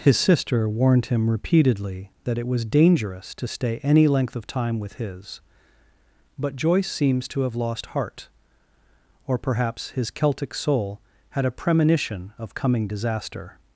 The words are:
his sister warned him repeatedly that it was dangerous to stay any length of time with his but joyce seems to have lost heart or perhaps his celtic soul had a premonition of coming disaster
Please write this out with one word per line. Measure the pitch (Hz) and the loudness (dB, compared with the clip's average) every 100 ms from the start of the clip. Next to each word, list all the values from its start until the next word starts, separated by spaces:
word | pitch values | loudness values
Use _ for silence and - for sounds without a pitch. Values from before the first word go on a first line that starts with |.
his | 147 123 | 4 4
sister | - 175 - 117 110 | 4 2 2 0 0
warned | 107 131 127 | 2 4 4
him | - 117 113 | 4 0 2
repeatedly | 113 - 165 135 101 101 92 95 _ | 0 2 4 4 2 -4 -8 -12 _
that | - 117 | -6 -4
it | 120 | -2
was | 123 | -4
dangerous | 110 143 170 165 107 92 - | 0 4 6 4 0 -8 -14
to | - 120 | -10 -8
stay | - 120 117 | -4 -4 -2
any | 139 151 156 | 4 4 6
length | 139 131 | 2 0
of | 117 - | -6 -6
time | 131 117 113 | -4 -2 -4
with | 104 | -6
his | - 107 90 98 - _ _ _ _ _ _ _ _ _ - | -8 -8 -8 -14 -18 _ _ _ _ _ _ _ _ _ -6
but | 139 | -6
joyce | 127 156 185 190 | -2 2 2 0
seems | - 139 127 - | 0 2 2 -2
to | 135 | -4
have | 131 | -2
lost | 117 117 117 - | -2 -4 -4 -6
heart | 147 107 - - _ _ _ _ _ _ _ _ _ - | -6 -6 -8 -20 _ _ _ _ _ _ _ _ _ -6
or | 123 | -4
perhaps | - 117 120 - - | -2 0 -2 -4 -8
his | - 117 | -6 -6
celtic | - 151 139 135 | 0 0 0 -6
soul | - - 135 101 101 _ _ _ | -4 0 0 -2 -8 _ _ _
had | 139 | -2
a | 131 | -2
premonition | - - 165 156 160 - 95 95 - | -2 0 2 4 2 -2 -8 -10 -12
of | 117 | -12
coming | - 131 120 104 | -4 0 0 -2
disaster | 104 117 110 - 98 90 - _ | -4 -2 -4 -6 -12 -14 -18 _